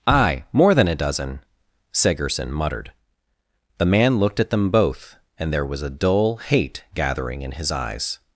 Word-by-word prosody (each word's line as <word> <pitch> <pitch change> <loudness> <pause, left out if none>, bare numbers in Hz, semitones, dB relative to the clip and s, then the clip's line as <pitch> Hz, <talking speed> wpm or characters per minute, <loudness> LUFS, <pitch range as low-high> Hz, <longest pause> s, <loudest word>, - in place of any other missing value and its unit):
"Aye, 65 +1 +4
more 175 - +6
than 95 - +5
a 85 - 0
dozen," 65 -2 -4 0.5
Segerson - - +1
muttered. 75 0 -5 0.9
The - - +1
man 110 +6 +4
looked 100 +1 0
at 115 - +1
them 105 -4 +1
both 110 +2 +1 0.3
and 80 -1 -3
there 75 -2 -1
was 70 0 -7
a 70 - -5
dull 95 +10 +1
hate - - -1
gathering 65 -1 -3
in 65 -1 -9
his 75 +2 -3
eyes. 65 -5 -4
80 Hz, 165 wpm, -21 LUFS, 70-105 Hz, 0.9 s, more